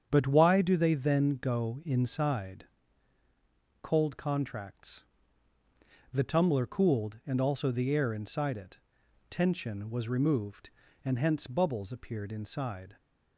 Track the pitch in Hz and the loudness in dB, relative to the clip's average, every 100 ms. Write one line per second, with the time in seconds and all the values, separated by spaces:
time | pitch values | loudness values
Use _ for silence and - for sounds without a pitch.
0 | _ 147 131 143 170 190 180 180 165 151 | _ 2 6 6 8 6 4 4 4 2
1 | 135 143 143 135 131 120 113 127 160 123 | 2 4 2 0 -2 0 -2 -4 -2 0
2 | 123 - 147 123 95 95 - _ _ _ | 0 0 -2 -2 -6 -14 -20 _ _ _
3 | _ _ _ _ _ _ _ _ - 156 | _ _ _ _ _ _ _ _ 0 0
4 | 156 - 151 143 135 113 98 _ - - | 0 -2 -4 -2 -4 -8 -12 _ -18 -20
5 | _ _ _ _ _ _ _ _ _ - | _ _ _ _ _ _ _ _ _ -20
6 | _ 127 131 160 180 139 120 - 190 123 | _ -4 0 2 2 2 -2 2 2 2
7 | 107 107 - 127 131 139 139 120 127 147 | -2 -10 -4 -2 0 0 -2 -2 0 0
8 | 131 107 104 - 147 113 92 - _ _ | 0 -2 -6 -4 -4 -4 -10 -20 _ _
9 | _ _ _ - 180 170 120 101 107 120 | _ _ _ 0 0 0 -6 -6 -6 -4
10 | 113 127 151 135 104 - - _ _ _ | -2 0 2 2 -2 -10 -20 _ _ _
11 | 131 123 160 156 - 127 180 117 98 123 | -4 0 0 0 -2 -2 0 -2 -6 -10
12 | - 113 101 107 107 - 131 95 95 - | -8 -8 -6 -8 -6 -6 -6 -8 -14 -20
13 | _ _ _ | _ _ _